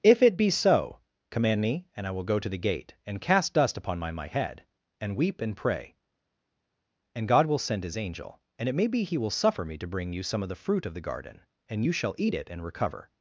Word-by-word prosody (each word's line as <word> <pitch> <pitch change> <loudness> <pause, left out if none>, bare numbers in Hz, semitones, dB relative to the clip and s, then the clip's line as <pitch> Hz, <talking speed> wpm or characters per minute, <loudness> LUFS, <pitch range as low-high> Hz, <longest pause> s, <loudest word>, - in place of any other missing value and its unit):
If 230 +3 +9
it 240 -6 +9
be 210 +2 +4
so, 180 - +4 0.3
command 110 -2 +2
me, 125 +12 -1
and 100 -2 -6
I - - -3
will 95 0 -4
go 105 +3 +1
to 105 - -5
the 95 - -4
gate, 85 - -3
and 100 -1 -7
cast 185 -1 +4
dust 145 -6 +4
upon 90 -2 -4
my 80 -1 -4
my 80 -3 -7
head, 75 - -4 0.3
and 100 -2 -4
weep 175 - 0
and 110 -2 -3
pray; - - -3 1.2
and 110 -2 -3
God 155 - +7
will 150 -2 +1
send 105 -6 -2
His 85 - -6
angel, 95 -7 -7 0.2
and 120 - -1
it 130 - -1
may 215 +7 +3
be 235 -2 0
He 175 -3 -3
will 110 -8 -1
suffer 220 - +3
me 80 -1 -9
to 90 - -8
bring 90 -1 -5
you 90 +2 -5
some 100 +2 -2
of 95 - -5
the 95 - -8
fruit 195 -2 0
of - - -7
the 85 -3 -10
garden, - - -8 0.3
and 110 +1 -1
you 170 - +3
shall 170 - -1
eat 215 +4 +1
it - - -5
and 85 -1 -9
recover." 85 - -5
110 Hz, 250 wpm, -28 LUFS, -, 1.2 s, If